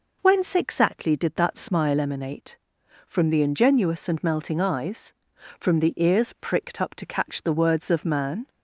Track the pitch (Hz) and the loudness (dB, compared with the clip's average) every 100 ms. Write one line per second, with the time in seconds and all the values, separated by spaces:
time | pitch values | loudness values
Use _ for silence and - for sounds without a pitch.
0 | _ _ 370 381 370 359 262 - 226 - | _ _ 2 4 2 -2 -2 0 -2 0
1 | 165 151 165 - 175 - - 175 151 147 | -2 0 0 0 -2 -2 -2 0 2 0
2 | 143 139 135 - - - _ _ _ _ | -2 -4 -6 -10 -14 -20 _ _ _ _
3 | _ - 160 156 147 143 247 277 180 165 | _ 0 2 4 2 4 4 4 2 -2
4 | - 160 170 156 - 160 190 135 147 226 | -4 -2 0 -2 -2 -2 0 -2 -6 -8
5 | - _ _ _ - - - 165 160 - | -14 _ _ _ -20 -4 0 2 2 2
6 | 170 190 240 - - 180 - - 185 - | 2 2 0 -6 -2 -2 -2 -6 -6 -6
7 | 180 - - - - 151 165 160 - 170 | -8 -6 -4 -4 -2 0 2 0 0 -2
8 | 170 147 139 180 269 _ | 0 -2 -2 -6 -10 _